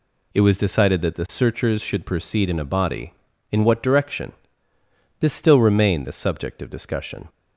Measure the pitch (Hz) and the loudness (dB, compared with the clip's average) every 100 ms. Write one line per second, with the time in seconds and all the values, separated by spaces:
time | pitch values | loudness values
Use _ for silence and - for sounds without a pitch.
0 | _ _ _ 104 101 98 101 - 101 92 | _ _ _ 2 2 2 0 2 2 2
1 | 85 - 85 - 120 - 117 107 - 98 | 0 -4 -8 0 0 0 -2 -2 -4 -6
2 | - 87 - 110 92 82 71 95 90 57 | -4 -6 -2 -2 0 -2 -2 -2 -2 -4
3 | 60 _ _ _ _ 107 107 113 131 139 | -10 _ _ _ _ 0 2 2 2 0
4 | 139 - - _ _ _ _ _ _ _ | 0 -10 -12 _ _ _ _ _ _ _
5 | _ _ 156 - 165 139 110 104 104 82 | _ _ -4 2 4 6 6 4 2 2
6 | 65 - 98 78 64 - 71 73 - 71 | -4 -4 -4 -4 -8 -10 -12 -12 -8 -8
7 | - - - _ _ | -8 -14 -16 _ _